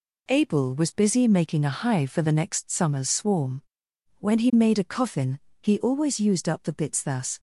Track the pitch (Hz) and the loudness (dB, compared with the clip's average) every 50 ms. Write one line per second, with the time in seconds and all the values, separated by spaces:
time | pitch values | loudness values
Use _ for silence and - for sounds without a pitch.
0 | _ _ _ _ _ - 254 285 311 _ - 147 135 127 131 143 165 160 - - | _ _ _ _ _ 0 0 0 2 _ 0 0 0 0 -2 -2 -2 -2 0 0
1 | 208 214 - 247 254 233 202 180 165 - - 151 147 143 135 - - 240 226 170 | 0 2 2 2 4 4 4 4 2 0 0 0 0 -2 -4 -4 -2 0 0 0
2 | 135 131 - 175 160 156 151 156 160 - - - - - - - 185 156 143 135 | 0 0 -2 -2 0 2 2 0 0 -2 -6 -8 -8 -6 -2 -2 0 0 0 -2
3 | 131 - - - - 208 202 170 139 131 127 139 _ _ _ _ _ _ _ _ | -2 -4 -4 -2 0 0 0 0 -2 -4 -6 -8 _ _ _ _ _ _ _ _
4 | _ _ _ _ - 208 220 220 226 254 240 226 226 220 220 202 185 _ - - | _ _ _ _ -2 0 0 2 2 4 4 4 4 4 2 2 -2 _ -2 -4
5 | 254 214 - 151 131 131 131 - _ - - _ - 208 208 - - 233 269 277 | -4 -2 -2 -2 -2 -2 -4 -6 _ -20 -20 _ 0 0 0 2 2 -2 0 0
6 | 311 294 - - 208 208 196 165 - 170 156 - _ - 156 - 165 - - - | 0 -2 0 0 0 0 0 0 0 -4 -4 -4 _ -8 -4 -4 -6 -4 -4 -6
7 | - 139 135 127 131 - - - | -4 -4 -6 -4 -6 -8 -10 -8